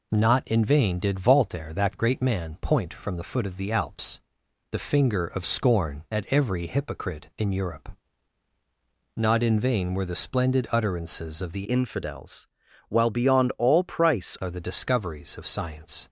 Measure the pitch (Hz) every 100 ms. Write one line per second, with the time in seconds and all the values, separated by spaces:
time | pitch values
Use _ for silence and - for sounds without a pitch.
0 | _ 107 110 131 - 113 110 147 104 90
1 | 101 98 98 143 120 82 76 82 101 -
2 | 117 127 131 101 82 80 - 143 87 -
3 | - 90 - 127 98 92 98 110 85 -
4 | - - _ _ _ _ _ 104 - 143
5 | 135 101 85 95 - - 131 110 80 73
6 | - 107 - 143 127 90 85 139 - -
7 | 98 76 - - 104 95 92 80 - -
8 | _ _ _ _ _ _ _ _ _ _
9 | _ - 110 113 117 107 127 113 90 92
10 | 90 87 - 127 127 131 123 117 107 87
11 | 82 - 82 80 90 95 98 123 127 98
12 | 76 71 - - - _ _ - _ 110
13 | 117 110 123 131 127 - 120 160 180 -
14 | 165 110 - - 92 87 85 - - 123
15 | 95 78 76 - - - 85 76 - -
16 | -